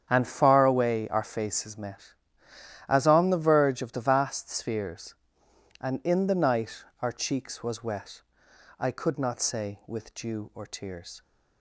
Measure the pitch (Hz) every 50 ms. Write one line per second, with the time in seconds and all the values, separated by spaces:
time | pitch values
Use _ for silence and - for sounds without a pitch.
0 | _ _ 123 127 123 - - - 151 135 135 139 135 135 127 127 123 120 117 110
1 | 107 - - 110 107 - - 113 107 104 - - - 110 107 110 101 101 101 _
2 | - - _ _ _ _ _ _ _ _ - - - - - - - - - 139
3 | 127 151 151 165 180 185 185 170 156 160 156 151 143 139 131 - 131 113 - 127
4 | 110 135 131 135 139 - - - - - - - - 123 113 107 101 87 80 -
5 | - - - _ _ _ _ _ _ _ _ _ _ _ _ - - 131 131 131
6 | _ 170 175 185 196 190 196 180 160 135 123 117 113 - - - - _ _ _
7 | - 120 113 - - - 139 131 _ - - - - 117 113 - - 113 104 98
8 | - - - - _ _ _ _ _ _ _ _ - - - _ 127 131 123 -
9 | - 170 135 143 135 127 - - - - - 113 107 101 101 - _ - 113 110
10 | - - _ - - 113 110 107 104 110 _ 110 104 - - - 101 98 92 85
11 | 85 - - - _ _ _ _ _ _ _ _